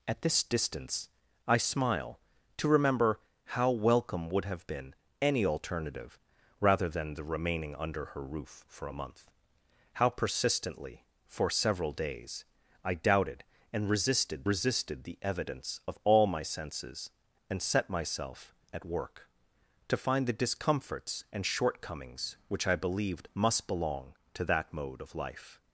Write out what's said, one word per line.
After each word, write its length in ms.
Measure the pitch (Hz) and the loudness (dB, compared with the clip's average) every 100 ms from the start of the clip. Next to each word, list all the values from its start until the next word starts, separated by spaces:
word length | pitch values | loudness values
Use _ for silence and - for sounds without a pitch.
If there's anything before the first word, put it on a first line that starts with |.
| - | -4
At 160 | 113 | -2
this 200 | 165 - | 2 0
distance 680 | - 117 - 76 - - - _ _ _ - | 2 0 0 -4 -6 -8 -8 _ _ _ 2
I 100 | 120 | 2
smile 600 | - 143 127 90 60 - _ _ _ - | 2 0 2 0 -2 -12 _ _ _ -4
to 100 | 151 | 4
remember 520 | 151 143 127 117 104 _ _ | 6 6 4 4 2 _ _
how 260 | - 123 127 | -8 0 2
welcome 580 | 120 110 120 - 90 82 | 4 6 4 4 -4 0
would 160 | 98 | 0
have 200 | 92 90 - | 0 -6 -6
been 280 | 73 67 - _ _ | -8 -8 -18 _ _
any 240 | 143 135 | 2 4
alternative 760 | 92 76 - 87 78 65 60 - _ _ _ _ | 2 2 -2 -4 -2 -6 -12 -18 _ _ _ _
rather 300 | 101 98 90 | 4 6 2
than 240 | 80 76 | -2 -4
the 100 | 76 | -6
remaining 520 | 76 78 85 82 76 | -4 -2 0 0 -4
under 300 | 71 80 78 | -6 -6 -4
her 180 | 69 73 | -6 -8
roof 400 | 67 76 71 - - | -6 -8 -8 -16 -20
for 200 | - 71 | -10 -8
a 60 | |
month; 360 | 69 69 - - _ _ _ _ _ _ | -6 -8 -12 -20 _ _ _ _ _ _
how 160 | - 123 | 2 2
persistently 960 | - 110 - 120 - - 73 69 - _ _ _ | 2 -2 2 2 0 -4 -8 -12 -12 _ _ _
for 240 | - 92 | -2 0
several 400 | - 113 90 80 | 2 2 2 -2
days 540 | 73 76 62 60 - - _ _ _ | -2 -4 -6 -10 -14 -14 _ _ _
I 120 | 92 | -4
doubted 480 | 87 107 101 90 - - _ _ | 0 6 6 4 -4 -18 _ _
and 200 | 107 101 | -4 2
resisted 540 | 104 127 127 - 73 90 | 2 2 0 0 -2 0
resisted 560 | 98 123 - - 71 | 2 2 0 -4 -8
the 140 | - - | -8 -4
evidence 580 | 98 87 76 65 - - - | -4 -2 -4 -6 -10 -8 -8
of 100 | - | -2
all 240 | 104 107 104 | 6 6 6
my 160 | 82 | 2
senses, 680 | 76 - 76 - 64 67 - _ _ _ _ | -4 -6 -8 -8 -10 -12 -14 _ _ _ _
and 120 | 95 | -4
set 280 | - 135 - | 0 0 0
myself 640 | 90 78 - 67 64 - _ _ | -4 -4 -6 -8 -10 -20 _ _
at 120 | 85 85 | -10 -4
work 440 | 82 64 - - _ _ _ _ _ - | -4 -4 -12 -20 _ _ _ _ _ -2
to 100 | 123 | -2
find 300 | - 131 123 | 2 0 0
the 60 | |
discomforts 880 | 110 123 - - 147 - 69 - - - | 0 -2 0 0 0 -2 -8 -6 -10 -8
and 140 | 101 92 | -6 -4
shortcomings 880 | - 123 - - 80 64 62 - - _ | 0 0 0 -10 -10 -10 -10 -10 -12 _
which 180 | 98 95 | -2 2
I 80 | 87 | 2
believed 540 | 92 95 104 87 - | 2 0 -2 -4 -6
must 320 | 98 110 - - | 2 2 2 -2
belong 480 | 92 80 69 65 - _ | -2 0 -2 -10 -20 _
to 100 | - | -6
that 300 | 85 82 - | 0 0 0
mode 260 | 80 69 65 | -6 -6 -8
of 160 | 73 76 | -10 -6
life. 460 | 69 - - - _ | -6 -8 -18 -20 _